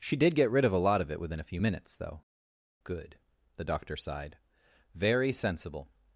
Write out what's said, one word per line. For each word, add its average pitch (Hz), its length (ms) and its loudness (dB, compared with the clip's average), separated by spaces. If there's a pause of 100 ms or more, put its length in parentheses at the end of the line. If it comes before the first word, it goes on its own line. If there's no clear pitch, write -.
"She - 140 -2
did 156 180 4
get 139 160 4
rid 131 160 4
of 101 80 4
a 92 60 4
lot 98 200 4
of 78 120 -2
it 78 80 -4
within 80 200 -6
a 78 40 -8
few 87 180 -6
minutes, 98 380 -2
though." 78 260 -10 (600)
"Good," 82 320 -8 (400)
the 85 80 -8
doctor 76 320 -4
sighed. 73 400 -8 (580)
"Very 120 380 2
sensible." 80 580 -4 (240)